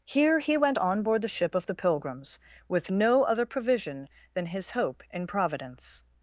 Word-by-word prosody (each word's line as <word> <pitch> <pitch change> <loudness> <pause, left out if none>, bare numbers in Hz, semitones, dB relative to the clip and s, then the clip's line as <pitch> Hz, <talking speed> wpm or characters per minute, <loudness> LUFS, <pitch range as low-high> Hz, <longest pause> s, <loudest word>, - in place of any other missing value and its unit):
Here 305 +3 +4
he 300 +1 +2
went 290 -2 +3
on 185 +3 +1
board 220 0 +2
the - - 0
ship 175 -5 -1
of 180 -1 0
the 195 - -4
pilgrims, 145 -7 -1 0.3
with 180 0 -1
no 225 +7 +5
other 235 0 +2
provision 230 - -2 0.3
than 180 -1 -2
his 185 +2 -4
hope 245 - -2
in 180 0 -5
Providence. 145 - -3
190 Hz, 185 wpm, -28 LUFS, 170-240 Hz, 0.3 s, no